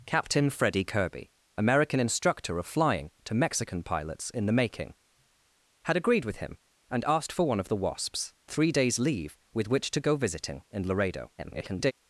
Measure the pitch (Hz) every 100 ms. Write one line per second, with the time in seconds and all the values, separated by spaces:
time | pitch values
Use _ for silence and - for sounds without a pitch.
0 | - 160 - 143 143 - 113 98 92 107
1 | 87 65 - _ _ - 107 139 151 135
2 | 120 - - - - 85 85 151 156 90
3 | 73 _ - 110 165 - - 90 - 82
4 | 78 - - 123 104 120 117 - 64 -
5 | _ _ _ _ _ _ _ _ - -
6 | - 233 113 98 - - _ _ _ 123
7 | 123 156 - - 165 107 92 104 90 -
8 | - - - _ - - 160 147 123 113
9 | 131 113 76 - _ 113 104 131 - 151
10 | 147 147 113 85 - 67 _ 104 92 95
11 | 95 78 58 - 76 - - 92 139 -